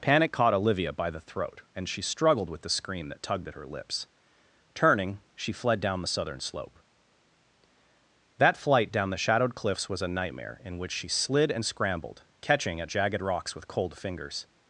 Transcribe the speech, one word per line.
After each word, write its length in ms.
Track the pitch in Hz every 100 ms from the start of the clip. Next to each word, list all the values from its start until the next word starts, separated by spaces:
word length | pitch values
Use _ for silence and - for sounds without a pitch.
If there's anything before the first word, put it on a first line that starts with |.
Panic 300 | - 151 160
caught 240 | - 120
Olivia 360 | 101 107 92 82
by 200 | 71 85
the 80 | 80
throat, 420 | - 95 - - _
and 120 | 98 92
she 140 | -
struggled 480 | 92 - 160 135 82
with 140 | 80
the 60 | 101
scream 400 | - - 92 73
that 120 | 65
tugged 260 | - 98 78
at 80 |
her 140 | 73 69
lips. 400 | 73 - - - _ _ _ _ _ _
Turning, 460 | - 160 117 92 101 _
she 160 | - -
fled 300 | 104 123 110
down 220 | 98 92
the 40 | 82
southern 340 | - 80 67
slope. 380 | - 76 - _ _ _ _ _ _ _ _ _ _ _ _ _ _ _ _ -
That 180 | 151 165
flight 360 | 147 131 98
down 180 | 104 98
the 80 | 92
shadowed 380 | - 110 123 -
cliffs 340 | 107 92 -
was 140 | 92
a 40 | 90
nightmare 540 | 92 92 62 55 60
in 140 | 95 87
which 140 | 90
she 160 | - 87
slid 420 | - - 139 151
and 160 | - 110
scrambled, 560 | - 101 87 57 - _ _
catching 380 | - 147 101 82
at 100 | 82
jagged 340 | 104 101 98
rocks 340 | 95 87 -
with 140 | 78 -
cold 280 | - 90 -
fingers. 500 | 101 85 73 - - _